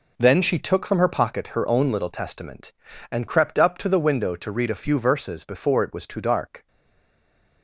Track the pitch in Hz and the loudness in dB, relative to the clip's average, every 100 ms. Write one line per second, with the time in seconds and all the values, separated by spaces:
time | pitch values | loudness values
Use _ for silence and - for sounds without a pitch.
0 | _ _ 120 156 180 165 - 190 - 185 | _ _ 6 6 2 -2 0 0 2 2
1 | 180 - 113 101 - 117 - 120 139 104 | 2 2 0 -2 -6 -4 0 2 2 0
2 | 90 - 87 - 78 - - _ - - | -4 -6 -8 -8 -12 -14 -18 _ -20 -20
3 | - 120 113 160 151 - 175 180 190 180 | -6 -6 0 0 2 4 2 2 0 2
4 | 151 139 101 87 - 104 117 104 - 143 | 2 0 -2 -4 -6 -4 -2 -4 0 2
5 | 117 147 - 80 - 98 143 131 101 87 | 2 0 -4 -10 -10 -4 0 2 0 -4
6 | - - 113 110 - - _ _ _ _ | -8 -6 -2 -2 -4 -16 _ _ _ _
7 | _ _ _ _ _ _ | _ _ _ _ _ _